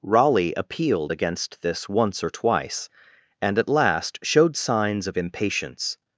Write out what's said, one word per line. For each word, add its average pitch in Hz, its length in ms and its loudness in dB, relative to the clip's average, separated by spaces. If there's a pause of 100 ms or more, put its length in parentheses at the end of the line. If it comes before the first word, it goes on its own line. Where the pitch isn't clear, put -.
Raleigh 110 540 4
appealed 90 560 -2
against 85 500 -4
this - 280 -4
once 101 360 0
or 82 60 -2
twice, - 580 -2 (520)
and 101 180 0
at 113 100 -2
last 117 540 0
showed 151 340 4
signs 104 500 0
of 95 100 -4
impatience. 87 840 -4 (180)